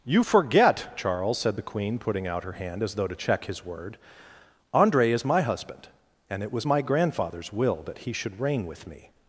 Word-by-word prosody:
"You 190 - +4
forget, 200 - +5
Charles," 95 -1 -1
said - - 0
the - - -6
queen, 105 +3 -5
putting 95 -4 -3
out 85 0 -4
her 95 0 -9
hand 90 +1 -9
as 105 -2 -3
though 100 -2 -1
to 90 - -9
check - - -1
his - - -8
word, - - -11 0.8
"Andre 135 - +6
is 120 0 0
my 160 +7 +3
husband, 110 - -6 0.4
and 95 0 -6
it 105 - -7
was 120 -2 -4
my 145 0 +3
grandfather's 135 - -1
will 120 +4 0
that - - -12
he - - -7
should 95 - -6
reign 135 -7 -1
with 80 - -13
me." - - -18
110 Hz, 205 wpm, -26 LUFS, 95-140 Hz, 0.8 s, Andre